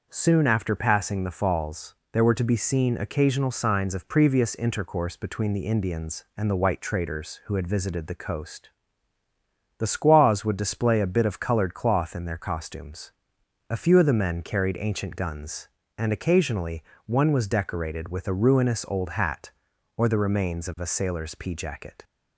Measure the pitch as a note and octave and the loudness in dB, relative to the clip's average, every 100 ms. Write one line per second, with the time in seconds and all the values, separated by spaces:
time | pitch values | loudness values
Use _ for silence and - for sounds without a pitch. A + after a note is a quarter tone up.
0 | _ - - E3 C#3+ A2 - G#2 A#2+ G#2 | _ -2 4 4 4 2 0 0 2 2
1 | - G2+ F#2 - G2 E2+ D#2 E2+ - _ | 2 -4 -4 0 0 0 -2 -8 -16 _
2 | _ A2+ A#2 A#2 A#2+ A#2 - C3+ B2+ A#2 | _ 2 4 4 2 0 0 0 0 0
3 | G#2 - C#3 C3 C3 - A#2 G2 F#2+ F#2 | -4 2 2 2 -2 -2 0 0 0 -4
4 | _ D3+ D3+ C3 A2+ - A#2 A2 F#2 F#2 | _ 4 4 4 2 0 -2 -2 -4 -2
5 | F2 - F#2 - G#2+ G2+ D#2+ A2 F#2 E2 | -4 -6 -8 -2 -2 0 0 0 0 -4
6 | D#2+ - _ - G#2+ F#2+ F#2+ E2+ - G2 | -6 -10 _ -4 0 2 2 0 -4 -2
7 | E2+ D#2 D2+ - - G2 F2 G2+ F#2 E2+ | -2 -4 -8 -16 -4 -2 0 -2 -2 -4
8 | D#2+ F2 - D#2+ D2+ - _ _ _ _ | -6 -8 -6 -6 -6 -16 _ _ _ _
9 | _ _ _ _ _ _ _ _ A2+ - | _ _ _ _ _ _ _ _ -6 2
10 | D3+ D#3 C3 G#2 A2 G2 G2+ - A#2+ A2+ | 6 8 8 4 0 -2 -4 0 2 2
11 | F#2+ G#2 A2 - - A#2 F#2+ - A#2 G2 | 2 2 0 -2 -2 0 0 -2 0 0
12 | E2 F2 F2 E2 - D#2+ - D2+ D2 D2+ | 0 -6 -6 -8 -6 -6 -8 -12 -14 -16
13 | - _ _ _ _ _ _ A2+ E3 F3+ | -18 _ _ _ _ _ _ -2 4 4
14 | D3+ A#2 F2+ E2+ - G#2 F#2+ F#2 G#2+ G2 | 6 2 0 -4 -4 -2 -2 -2 -4 -4
15 | F#2+ - F2 D2+ D2 - - _ _ - | -6 -6 -6 -6 -10 -12 -14 _ _ -4
16 | A2+ G#2+ D#3+ F#3 D#3 G#2+ E2+ D#2+ _ - | -2 -2 2 2 2 -2 -4 -8 _ -20
17 | - B2 D#3 C#3 G2+ G#2 F#2+ F2 D#2+ D#2+ | -2 2 4 2 2 -2 -2 -4 -4 -6
18 | E2+ F#2 G2+ F#2+ A#2+ C3+ B2 A2+ - F#2+ | -6 -6 -2 2 4 4 2 -2 -4 -4
19 | F2 A2+ F2 C#2 - _ _ _ _ - | -2 -2 -2 -2 -14 _ _ _ _ -2
20 | A#2 G#2+ G2+ G2+ F#2 E2+ E2+ E2+ F2 - | 2 2 2 0 0 -2 -6 -6 -6 -2
21 | F#2+ E2+ D#2+ - F#2 E2 D#2+ C#2+ - - | -2 -2 -6 -8 -8 -6 -8 -10 -14 -18
22 | - _ _ | -20 _ _